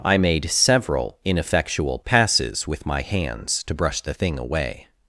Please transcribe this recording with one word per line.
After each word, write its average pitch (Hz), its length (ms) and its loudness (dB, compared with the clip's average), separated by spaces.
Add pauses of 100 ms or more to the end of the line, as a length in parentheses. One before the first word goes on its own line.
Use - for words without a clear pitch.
I 95 140 4
made 82 320 2
several 71 720 2
ineffectual 80 800 0
passes 107 640 2
with 76 180 -6
my 71 160 -2
hands 71 640 -4
to - 100 -6
brush 78 280 -2
the - 120 -6
thing 85 260 -2
away. 62 520 -4 (200)